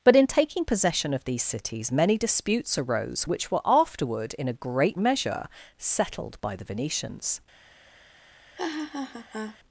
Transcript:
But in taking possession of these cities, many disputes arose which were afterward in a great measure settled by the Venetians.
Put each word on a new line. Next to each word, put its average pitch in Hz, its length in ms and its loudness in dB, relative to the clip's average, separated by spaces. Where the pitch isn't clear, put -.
But 247 120 10
in 269 100 10
taking 311 400 0
possession 180 480 0
of 131 120 -2
these 127 180 -2
cities, 113 480 -6
many 170 260 4
disputes - 640 0
arose 123 500 -2
which - 260 -4
were 185 140 0
afterward 127 720 2
in 135 100 -4
a 123 60 -2
great 131 460 0
measure 233 500 0
settled - 640 -4
by 101 160 -6
the - 80 -12
Venetians. 104 760 -6